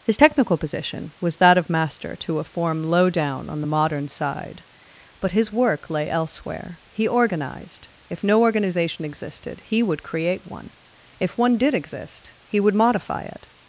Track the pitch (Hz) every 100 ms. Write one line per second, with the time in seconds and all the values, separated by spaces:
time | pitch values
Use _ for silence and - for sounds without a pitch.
0 | - 214 302 - 247 160 151 - - -
1 | 170 - 175 - 180 180 170 165 160 -
2 | - - - 156 151 - 170 160 160 170
3 | 185 170 147 135 - 151 147 156 156 147
4 | 143 - 143 143 - - - - - -
5 | - - 180 190 214 214 247 151 - 156
6 | 151 165 160 - - - - 170 - -
7 | 220 240 233 160 131 - - - - -
8 | - 175 196 214 233 214 190 175 170 -
9 | 156 147 - - - - - 220 226 156
10 | - 160 170 185 - 82 - - - -
11 | - - 180 - 240 233 277 226 - 135
12 | - - - - - 208 202 202 233 214
13 | - - - - - -